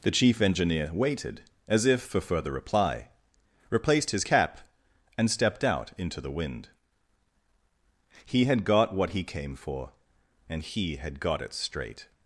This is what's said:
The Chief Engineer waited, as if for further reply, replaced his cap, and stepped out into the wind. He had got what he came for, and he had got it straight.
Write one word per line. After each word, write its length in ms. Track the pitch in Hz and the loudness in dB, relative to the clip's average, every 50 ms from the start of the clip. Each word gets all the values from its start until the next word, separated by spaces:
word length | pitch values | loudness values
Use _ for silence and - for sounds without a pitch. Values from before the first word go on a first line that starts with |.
| - | 0
The 80 | 113 | 0
Chief 300 | - - 127 123 113 113 | 2 4 4 4 4 4
Engineer 480 | 107 95 92 87 90 85 80 80 76 76 | 2 2 4 2 0 0 0 0 -2 -4
waited, 520 | 80 95 127 147 143 - - 60 - - - - _ _ _ | -2 -2 -2 -2 -2 -4 -8 -10 -10 -12 -18 -20 _ _ _
as 180 | - 110 110 117 | 0 0 2 4
if 160 | 131 127 123 | 4 2 2
for 200 | - - - 95 | 0 -2 -2 -2
further 300 | - - 90 80 67 71 | 0 0 -2 -2 -2 -4
reply, 580 | 67 65 - - - 104 98 80 62 58 - - _ _ _ _ _ _ _ _ _ _ _ _ | -6 -6 -6 0 2 2 2 2 -2 -6 -10 -18 _ _ _ _ _ _ _ _ _ _ _ _
replaced 400 | - 113 - 156 151 156 143 - | -2 0 2 2 2 2 2 -2
his 160 | - 98 | -4 -4
cap, 400 | - - 151 123 87 - - - - _ _ _ _ _ _ _ _ _ _ | 0 4 4 4 4 2 -2 -16 -20 _ _ _ _ _ _ _ _ _ _
and 140 | - 117 110 | 0 0 0
stepped 320 | - - 127 107 - - - | 2 2 2 2 2 0 -2
out 280 | 127 92 65 57 - - | 0 0 -2 -4 -10 -10
into 240 | - 92 82 - - | -6 -6 -6 -6 -6
the 80 | 65 67 | -8 -6
wind. 400 | 71 82 82 71 62 57 - - _ _ _ _ _ _ _ _ _ _ _ _ _ _ _ _ _ _ _ _ _ _ _ _ _ _ _ _ _ - - | -4 -4 -4 -6 -6 -10 -14 -18 _ _ _ _ _ _ _ _ _ _ _ _ _ _ _ _ _ _ _ _ _ _ _ _ _ _ _ _ _ -20 -10
He 220 | - - 127 123 | 0 2 4 4
had 180 | 135 135 113 95 | 4 2 2 2
got 300 | 104 104 107 113 - 95 | 4 6 6 4 4 2
what 180 | 95 92 82 | -2 -2 0
he 120 | 85 95 85 | 0 -4 -4
came 320 | - - 76 71 71 69 | -4 -8 -8 -8 -8 -10
for, 380 | - - 73 67 65 64 - _ _ _ _ _ _ _ _ _ _ _ | -10 -8 -8 -6 -6 -8 -12 _ _ _ _ _ _ _ _ _ _ _
and 140 | - 82 80 | -8 -6 -6
he 360 | 76 - - 113 95 85 73 | -6 -6 -4 -4 -2 -2 -4
had 220 | 67 76 76 69 69 | -6 -8 -10 -8 -4
got 220 | - 87 78 73 | -2 -2 -2 -2
it 120 | 62 50 - | -4 -8 -8
straight. 560 | - - - - - 64 53 - - - _ _ _ _ | -8 -8 -6 -6 -8 -8 -8 -12 -16 -20 _ _ _ _